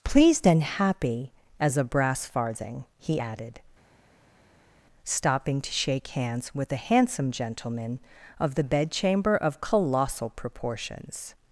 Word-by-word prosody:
"Pleased 310 +1 +7
and 165 -4 +7
happy 140 -8 -1 0.3
as 150 -2 +2
a 140 - +4
brass 130 +1 +1
farthing," 115 +1 -5
he 160 -1 -2
added, 115 0 -9 1.4
stopping 135 +1 +1
to - - -6
shake 135 -2 0
hands 120 -2 -5
with 140 -1 -5
a - - 0
handsome 230 - +2
gentleman 120 0 -6 0.4
of 155 -5 -1
the 160 - +1
bedchamber 190 +9 +2
of 155 -4 -1
colossal 135 - +1
proportions. 120 -1 -9
135 Hz, 120 wpm, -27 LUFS, 120-160 Hz, 1.4 s, Pleased